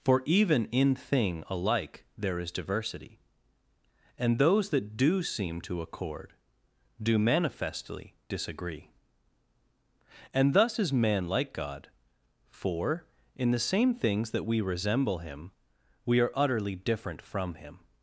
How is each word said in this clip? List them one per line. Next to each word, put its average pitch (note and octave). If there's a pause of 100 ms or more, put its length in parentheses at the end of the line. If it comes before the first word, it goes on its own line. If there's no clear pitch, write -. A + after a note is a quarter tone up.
For C3
even E3
in C3
thing G2+
alike F#2+ (120)
there F#2+
is F2
diversity; F#2 (1000)
and A#2+
those F#3+
that G#2+
do E3
seem E2+
to F2
accord D#2+ (680)
do A2
manifestly G#2+ (140)
disagree. E2+ (1400)
And C3+
thus A3+
is E3
man G#2+
like A#2
God; C#2+ (580)
for, G2 (280)
in B2
the A#2+
same A#3
things A2
that F2+
we A2+
resemble G2
him D#2+ (520)
we A#2+
are A#2+
utterly A#2
different F#2+
from F#2
him. D2+ (220)